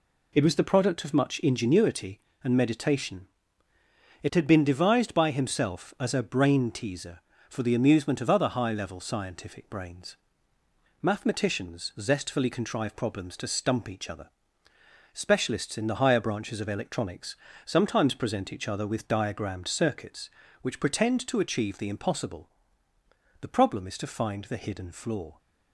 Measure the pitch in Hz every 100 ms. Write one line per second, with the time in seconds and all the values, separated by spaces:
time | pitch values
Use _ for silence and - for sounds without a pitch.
0 | _ _ _ 151 151 - 180 190 190 175
1 | 147 147 127 - 147 123 117 180 202 -
2 | 95 98 _ _ 131 123 120 113 - 139
3 | - 92 95 _ _ _ _ _ _ _
4 | _ _ 143 180 139 160 143 131 185 240
5 | 226 - 160 135 131 - 113 90 - -
6 | 123 135 117 127 139 139 120 - 110 90
7 | 90 82 _ _ _ - 120 120 135 156
8 | 139 - 151 196 135 123 117 107 95 92
9 | - 113 95 82 107 - _ 104 90 90
10 | - - _ _ _ _ _ _ _ _
11 | 170 202 - - 196 - 90 85 - -
12 | 107 139 - 147 127 - 113 113 107 -
13 | 113 101 90 - 107 - - 127 101 92
14 | - 82 - _ _ _ _ _ _ -
15 | _ - - 202 - 110 - - 110 104
16 | 135 120 113 104 110 107 107 101 - -
17 | 101 90 - - - - - 160 202 226
18 | 143 - 117 104 95 - - 101 104 107
19 | - 110 104 101 104 92 90 - 160 -
20 | - - - _ - _ 127 - 147 -
21 | 233 254 - 226 170 - 104 - 104 104
22 | - - 95 82 - _ _ _ _ _
23 | _ _ _ _ - - 254 110 95 -
24 | - - 110 101 101 113 - 98 90 -
25 | 117 110 80 - _ _ _